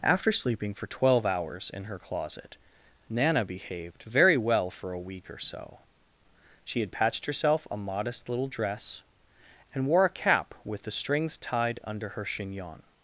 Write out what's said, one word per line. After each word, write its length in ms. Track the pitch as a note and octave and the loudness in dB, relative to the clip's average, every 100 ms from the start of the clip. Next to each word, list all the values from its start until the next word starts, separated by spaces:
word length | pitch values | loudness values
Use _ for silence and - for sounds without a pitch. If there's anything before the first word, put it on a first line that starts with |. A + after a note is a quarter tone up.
After 280 | - F#3 - | 2 4 2
sleeping 420 | - B2 A2+ G#2 | 2 0 0 -4
for 140 | G2 G#2 | -6 -8
twelve 400 | - C3 B2+ G#2 | 2 6 6 4
hours 420 | F#2 D#2+ F2+ - | 0 -2 -6 -8
in 120 | G2 | -8
her 160 | G2 F#2+ | -8 -10
closet, 580 | - F2+ D#2 - - - - _ _ _ _ | -6 -4 -4 -8 -14 -20 -20 _ _ _ _
Nana 380 | A#2 D3 D3+ | 0 2 2
behaved 560 | F#2+ F#2 - F2 E2+ - | 0 -6 -8 -8 -8 -12
very 340 | - B2 F#3 D3 | 0 6 6 6
well 340 | A2 A2+ F#2 | 4 2 2
for 220 | - F#2+ | -4 -6
a 80 | F2+ | -6
week 280 | F2+ F#2+ - | -6 -10 -10
or 80 | - | -8
so. 400 | - - - - _ _ _ _ _ _ - - | -6 -6 -12 -18 _ _ _ _ _ _ -20 -20
She 160 | - A#2+ | -4 -2
had 120 | G2+ | -2
patched 340 | - A2+ - - | 2 2 2 -4
herself 420 | C#3+ D3 D#3 - | 0 2 2 0
a 60 | G#2+ | -6
modest 540 | G2 G2 A2+ - - | -4 -2 -2 -4 -4
little 180 | B2 C3+ | -2 -2
dress, 540 | C3 G#2 G#2 - - _ _ _ _ - - - | -2 -2 -2 -6 -8 _ _ _ _ -20 -20 -8
and 120 | C3+ C3+ | -2 4
wore 200 | F3 F#3+ | 6 4
a 40 | |
cap 440 | - G3+ C#3+ - - | 4 4 4 2 -12
with 200 | - G#2+ | -8 -6
the 80 | - | -4
strings 440 | - - D3 D#3+ - | -4 0 0 0 -4
tied 440 | - A#2+ A#2 A2+ | -2 0 0 -2
under 260 | - G#2+ G#2 | -6 -6 -6
her 140 | - | -6
chignon. 580 | G2+ - G2 G2 F2 D#2 _ _ | -6 -6 -6 -6 -8 -12 _ _